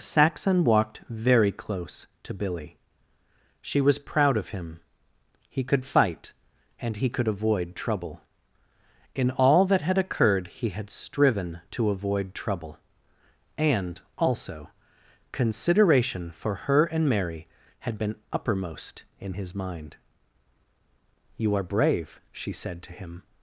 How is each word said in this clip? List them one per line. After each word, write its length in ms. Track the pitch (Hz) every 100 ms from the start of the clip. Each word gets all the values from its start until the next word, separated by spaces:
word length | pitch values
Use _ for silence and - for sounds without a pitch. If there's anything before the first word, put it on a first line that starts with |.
Saxon 600 | - - 156 - - 185
walked 380 | 143 107 110 - -
very 400 | 113 117 123 104
close 560 | - - 95 85 - - _
to 100 | -
Billy. 440 | 98 98 85 80 _ _ _ _ _ _ _ _ _
She 180 | - 143
was 200 | 135 135
proud 360 | - 156 143
of 140 | 117 -
him. 300 | 98 82 82 _ _ _ _ _ _ _
He 160 | -
could 220 | 131 135
fight, 480 | 131 156 104 82 - _ _ _ _ _
and 180 | 117 104
he 100 | 123
could 200 | 127 110
avoid 480 | 98 110 101 87
trouble. 460 | - - 101 82 76 _ _ _ _ _ _ _ _ _
In 160 | - 127
all 360 | - 131 160
that 160 | 190 190
had 180 | 151 185
occurred 480 | 185 - 120 95 90
he 220 | - 110
had 200 | 87 104
striven 720 | - - - 139 104 87 85 _
to 200 | - 107
avoid 420 | 98 101 101 95
trouble. 460 | - - 92 82 - _ _ _ _ _ _ _ -
And, 420 | 156 107 90 87 _ -
also, 520 | 131 120 - 78 73 _ _ _ _ _ _
consideration 1000 | - 117 - - 175 196 135 120 92 85
for 240 | - 113
her 300 | 95 - 139
and 220 | 165 160 156
Mary 380 | 107 87 82 - _ _ _
had 180 | - 107
been 160 | 107 107 _
uppermost 720 | - - 95 90 78 - - - _
in 160 | 98
his 200 | 95 92
mind. 440 | 95 92 85 76 - _ _ _ _ _ _ _ _ _ _ _ _ _
"You 200 | - 107
are 200 | 101 90
brave," 460 | 101 156 101 78 - _
she 220 | - -
said 280 | - 98 87
to 100 | -
him. 300 | 85 87 87 _ _